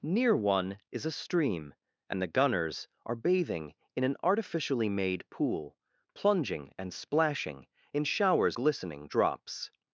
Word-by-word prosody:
Near 220 +9 +4
one 100 -1 +1
is - - -5
a 160 - 0
stream, 105 - -1 0.3
and 95 - -2
the 90 -3 -3
gunners 105 - +2 0.2
are 120 +1 -3
bathing 115 - 0 0.2
in 130 - +3
an 135 +2 +1
artificially 165 - +1
made 95 -3 -1
pool, 75 -3 -2 0.4
plunging 165 - +1
and 95 -1 -7
splashing 145 - 0 0.2
in 145 +1 0
showers 190 - +4
glistening 90 - -1
drops. - - 0
120 Hz, 135 wpm, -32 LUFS, -, 0.4 s, Near